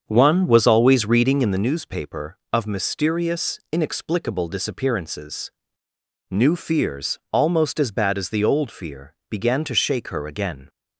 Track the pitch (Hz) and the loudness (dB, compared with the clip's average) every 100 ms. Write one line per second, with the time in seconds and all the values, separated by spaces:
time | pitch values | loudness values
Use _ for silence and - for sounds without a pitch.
0 | _ 110 143 175 175 117 120 113 123 135 | _ 4 4 4 4 6 6 6 6 4
1 | 107 120 123 139 113 95 113 165 - 90 | 4 2 2 2 2 0 0 -2 -6 -8
2 | 76 78 73 - _ 117 107 98 - - | -6 -8 -10 -12 _ -4 -2 -4 -6 -2
3 | 156 170 170 170 - - _ 175 151 - | -2 0 -2 -4 -6 -8 _ -2 -2 -4
4 | - 170 - 90 85 90 - 95 131 110 | -2 -2 -2 -4 -4 -4 -6 -4 -2 -2
5 | 80 - 76 - - _ _ _ _ _ | -4 -10 -10 -12 -14 _ _ _ _ _
6 | _ _ _ 95 131 175 - 160 95 69 | _ _ _ 2 2 2 -2 0 0 -4
7 | - - _ 113 156 170 151 - 127 101 | -8 -10 _ 0 2 2 0 0 -2 0
8 | 101 98 92 107 104 143 143 - 82 67 | 0 -2 -2 0 2 2 -2 -6 -12 -10
9 | 71 _ _ 104 117 131 156 117 - 131 | -18 _ _ -2 0 0 -2 -2 0 -4
10 | - 82 73 80 98 69 67 _ _ | -4 -6 -6 -4 -6 -6 -16 _ _